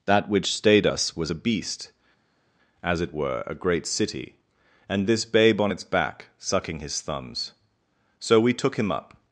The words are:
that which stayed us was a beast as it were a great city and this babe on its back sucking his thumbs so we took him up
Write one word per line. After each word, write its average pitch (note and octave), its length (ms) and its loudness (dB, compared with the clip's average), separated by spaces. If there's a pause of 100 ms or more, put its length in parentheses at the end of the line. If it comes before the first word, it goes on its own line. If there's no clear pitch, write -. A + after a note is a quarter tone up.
that G2 240 2
which G2 260 0
stayed G#2 320 6
us C2+ 320 -2
was E2 140 -4
a F2 60 -4
beast - 560 -6 (920)
as F2 180 -2
it D#2+ 120 -4
were C#2 340 -4
a D#2+ 80 -10
great F2 300 -2
city - 500 -6 (540)
and G2 180 0
this A2 180 0
babe A2 360 4
on G2+ 100 2
its F2+ 160 -6
back - 420 -4 (120)
sucking F2 420 -4
his E2+ 200 -8
thumbs B1 520 -10 (680)
so A2+ 220 4
we A#2+ 140 2
took B2+ 240 -2
him G2+ 140 -2
up - 260 -10 (140)